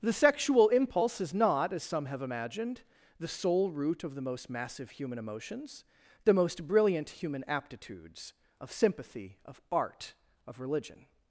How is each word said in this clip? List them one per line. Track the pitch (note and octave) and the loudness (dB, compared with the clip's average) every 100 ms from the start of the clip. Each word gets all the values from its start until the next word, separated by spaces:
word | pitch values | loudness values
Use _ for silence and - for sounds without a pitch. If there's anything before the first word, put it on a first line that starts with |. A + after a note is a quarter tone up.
The | G#3+ | 0
sexual | - D4 C#4+ - B3+ G#3+ | 6 4 4 4 6 8
impulse | B3 C4 - A#3 - | 6 4 0 0 -2
is | E3+ | -4
not, | F#3 A3 C#3 F3 | 2 4 4 0
as | F3 | -2
some | - D#3+ | -4 -4
have | C#3 C#3 | -4 -6
imagined, | C3 A#2+ A#2 G#3 A#3 B3 _ _ _ _ | -4 -4 -6 -6 -6 -8 _ _ _ _
the | C#3+ | -10
sole | - F#3 F3+ G3 | -2 0 2 0
root | D3 D3 E3 | 0 -2 -2
of | E3 | -6
the | C#3 | -6
most | C3 B2+ - | -6 -6 -6
massive | B2 A#2+ - B2 | -8 -8 -10 -14
human | - C3+ A#2+ | -10 -8 -6
emotions, | A2 G#2+ - A#3 D4 - _ _ _ _ | -8 -10 -10 -12 -12 -16 _ _ _ _
the | - | 4
most | G3 F3 - | 6 4 0
brilliant | D#3 G#3+ G#3+ E3+ D3 - | 2 4 6 2 -4 -8
human | E3 C#3 | -6 -6
aptitudes, | C3 D3 - A#2+ - F#2+ E2 - - _ _ _ | -4 -4 -4 -18 -14 -14 -14 -18 -20 _ _ _
of | A#2+ | -14
sympathy, | - G#3+ F#3 E3+ A#2 F#2+ - | 2 2 2 -12 -14 -14 -16
of | - - _ | -20 -20 _
art, | E3+ A2+ - - _ _ _ - | -2 -2 -6 -18 _ _ _ -18
of | A#2+ | -12
religion. | C3 D3+ - - C3 _ _ | -4 -4 -4 -20 -20 _ _